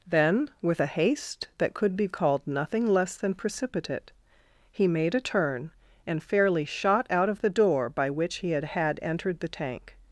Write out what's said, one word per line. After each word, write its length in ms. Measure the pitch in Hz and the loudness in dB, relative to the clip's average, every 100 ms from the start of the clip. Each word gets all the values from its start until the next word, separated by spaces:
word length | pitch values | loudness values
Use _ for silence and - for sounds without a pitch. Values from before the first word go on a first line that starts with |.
| - | 2
Then, 420 | 165 156 214 294 _ | 4 4 2 -2 _
with 160 | 170 165 | -2 0
a 80 | 143 | -2
haste 600 | - 180 294 - - - - | 2 2 0 -6 -12 -14 -4
that 160 | 175 | -4
could 200 | - 208 | 0 -2
be 120 | 185 202 | 0 -4
called 400 | - 160 139 - | 0 0 0 -2
nothing 400 | 139 151 226 233 | -4 -2 -2 2
less 280 | 190 185 | 2 0
than 200 | - 196 | -4 -4
precipitate, 760 | 190 208 - 254 175 - 135 - _ _ _ _ _ _ | -2 -6 -6 -6 -6 -6 -8 -8 _ _ _ _ _ _
he 160 | - 190 | 0 2
made 260 | 165 160 | 2 0
a 60 | 254 | 0
turn 540 | - 208 151 127 156 _ _ _ - | -2 -2 0 -4 -10 _ _ _ -6
and 160 | 160 | -6
fairly 440 | - 202 196 170 147 | 0 2 4 2 -2
shot 420 | - 202 208 - | -2 2 2 2
out 180 | 180 196 | 0 2
of 140 | 208 | 0
the 80 | 214 | 0
door 400 | 180 208 139 120 | 4 4 4 0
by 180 | 151 139 | -2 -2
which 280 | 143 170 - | 0 -4 -2
he 160 | 180 | -2
had 140 | 151 151 | -2 -2
had 340 | 180 156 147 | -2 -2 -2
entered 380 | 165 165 196 170 | -4 -2 -2 -4
the 80 | 165 | -8
tank. 500 | - 139 123 - - - | -6 -6 -8 -14 -20 -20